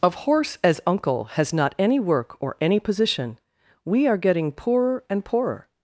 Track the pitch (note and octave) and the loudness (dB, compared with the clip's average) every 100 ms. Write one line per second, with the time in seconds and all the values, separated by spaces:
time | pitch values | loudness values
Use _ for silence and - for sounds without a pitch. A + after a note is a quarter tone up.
0 | F3+ - - D#4 D4 - F3+ D3+ - G3 | 2 0 0 0 0 0 2 2 0 -2
1 | - B2 A2 - D3+ D#3+ C#3 - G3+ C4+ | -2 -4 -4 -2 0 0 0 0 0 2
2 | F#3 D3 A#2 - C3+ - D#3+ G#3 - G3 | 2 0 0 -8 -8 -2 0 2 0 0
3 | A3 - A#2+ A2 _ _ _ _ D#3+ A3+ | 0 -2 -6 -10 _ _ _ _ -2 0
4 | C#4+ G3+ F#3+ E3+ D3+ C#3+ - B3 B3 B3+ | 2 2 2 2 -2 -4 0 0 0 -2
5 | _ G3 - A#3 A#3+ G2+ _ _ | _ -6 -2 -2 -2 -6 _ _